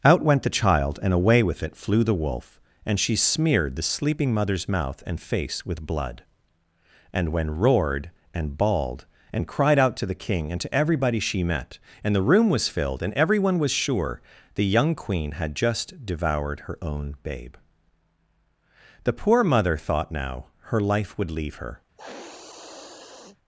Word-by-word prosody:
Out 165 +6 +8
went 145 -3 +5
the - - 0
child, 75 - +2
and 95 - +2
away 115 +7 +6
with - - -2
it - - -6
flew 110 +3 +1
the 110 -1 +2
wolf, 75 -8 -6 0.3
and 105 -3 0
she 100 +4 +2
smeared 135 - +3
the 80 - -5
sleeping 145 - 0
mother's 100 -4 -1
mouth 80 -9 -3
and - - -6
face - - -4
with 80 -2 -7
blood, 70 -6 -5 0.9
and 90 -3 -1
when 80 -1 -2
roared, 80 - +2 0.2
and 75 -5 -5
bawled, 80 -12 -1 0.3
and - - -3
cried 145 +1 +3
out 130 -4 +4
to - - -3
the 95 - -4
king 85 -7 -4
and 85 0 -5
to - - -6
everybody 135 -6 +2
she 95 -3 -1
met, 85 -7 -4 0.2
and 105 -1 +1
the 95 - +2
room 210 - +6
was 150 - +2
filled, 65 -2 -4
and 105 - -2
everyone 190 +4 +3
was 145 -5 +1
sure - - -1 0.3
the 105 - 0
young 115 +12 +3
queen 85 - -4
had 75 0 -5
just 120 - -2
devoured 75 -5 -2
her - - -10
own 75 -1 -7
babe. 65 -6 -10 1.5
The - - +2
poor 235 +3 +4
mother 110 - +3
thought 80 +1 -3
now 65 -4 -7 0.2
her 110 - 0
life 105 -1 -1
would 80 - -3
leave 80 -2 -6
her. - - -12
95 Hz, 170 wpm, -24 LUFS, 75-120 Hz, 1.5 s, Out